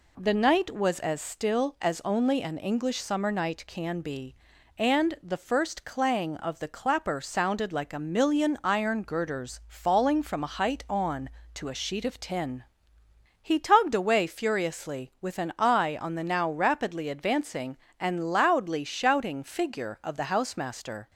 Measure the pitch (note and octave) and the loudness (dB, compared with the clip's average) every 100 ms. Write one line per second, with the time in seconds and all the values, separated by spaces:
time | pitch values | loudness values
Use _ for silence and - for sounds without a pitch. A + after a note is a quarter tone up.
0 | _ - F#3+ G#3 A#3+ F4 F#4+ G#3 G3 E3+ | _ -2 0 4 6 4 2 0 0 0
1 | D#3+ D3+ - - G#3+ A3+ C#4 - E3+ E3 | -2 -2 -6 -2 0 2 0 0 -2 0
2 | - G#3+ B3 C4+ D#3+ D#3+ - A#3 B3+ B3 | 0 2 2 2 -2 -4 -2 0 0 -2
3 | - G3 G3+ G#3 E3 E3 - - E3 F3 | -4 -2 0 0 -2 -4 -10 -6 -4 -4
4 | D#3 C3+ C3 - _ - _ - A#3 C#4 | -4 -8 -10 -16 _ -20 _ -2 2 4
5 | E4 D#4+ F3+ F3+ - B3 D#4+ - - - | 2 0 -6 -6 0 0 0 -6 -10 0
6 | C4 A#3 E3 D3+ E3 D#3+ D3+ - B3+ D4+ | 0 2 -2 -4 -6 -6 -10 -4 0 0
7 | - C#3 - - F3+ G3+ G#3 D#3 C#3+ D3 | 0 -4 -4 -2 0 0 -2 -4 -4 -8
8 | D#3 F#3 C#4+ D4 D4+ C#4+ F#3 G#3 G#3+ A3 | -2 2 2 4 2 0 0 0 0 -2
9 | G3 D#3+ E3 C3+ B2 - - - F3 F#3+ | -2 -4 -2 -4 -6 -12 -18 -4 4 4
10 | C4 D4+ C#4+ E3 C#3+ - F#3 - - G3+ | 6 2 0 -4 -4 0 -2 -2 -4 -2
11 | F3+ C#3 C3 - - - C#3+ B2+ - G3 | 0 -2 -8 -12 -16 -8 -8 -6 -4 -4
12 | A#3 - - F#3 D3 B2+ - _ _ - | -4 -6 -6 -4 -2 -6 -12 _ _ -20
13 | _ _ _ _ - D#4 - G#4 F#4 G#3+ | _ _ _ _ 0 0 6 6 8 2
14 | F#3+ A3+ E3+ - A3 G#3 E3+ - - C3+ | 4 4 4 0 0 2 0 -2 -8 -6
15 | B2+ _ F#3 F#3 E3 - A3+ A#3 D#3+ D3+ | -8 _ -6 -4 -4 2 4 4 2 -2
16 | E3 E3 E3 F3+ E3 D3+ G3+ D4 G#3 E3+ | -4 -4 0 0 0 2 2 2 -2 -2
17 | D3+ C#3+ F#3+ C#4 C#4+ D3 B2+ C#3 _ _ | -4 -2 0 0 0 -6 -6 -8 _ _
18 | F3+ F3 E3 F3+ D#4 E4 F3 D#3+ C#3+ - | -2 0 0 4 4 4 2 -4 -4 2
19 | B3+ C#4 A3+ C#3 C#3 - E4+ F#3 A2 A2 | 4 4 0 -6 -6 -2 -2 -2 -6 -6
20 | D#3+ D3+ C#3+ G3 B3+ - C3 - - G#2+ | -6 -4 0 0 0 -4 -6 -6 -8 -8
21 | G#2 | -10